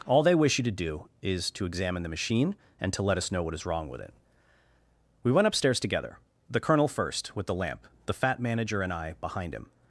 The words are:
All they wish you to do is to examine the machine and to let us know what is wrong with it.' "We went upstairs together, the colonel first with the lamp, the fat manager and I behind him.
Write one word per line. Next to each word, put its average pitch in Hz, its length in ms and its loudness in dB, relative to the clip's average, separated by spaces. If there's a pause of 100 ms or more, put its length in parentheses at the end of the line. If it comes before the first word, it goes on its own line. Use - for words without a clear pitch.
All 139 180 6
they 175 120 6
wish 147 220 4
you 135 60 0
to 120 80 0
do 80 360 -4 (140)
is 92 300 -2
to - 140 -4
examine 90 380 -2
the 82 60 -6
machine 117 460 0 (240)
and 95 140 -2
to - 80 -4
let 98 160 2
us - 140 -4
know 92 100 0
what 82 120 -4
is 80 120 -10
wrong 80 240 -2
with 60 120 -12
it.' 50 120 -16 (1080)
"We 120 80 4
went 190 160 6
upstairs 135 320 2
together, 80 400 -2 (300)
the 120 100 0
colonel 151 280 4
first - 480 -4
with 104 120 -4
the 95 80 -2
lamp, 82 320 -4 (180)
the 101 80 -2
fat - 260 0
manager 113 420 0
and 92 120 -2
I 82 280 -6
behind 85 340 -6
him. 55 160 -12 (180)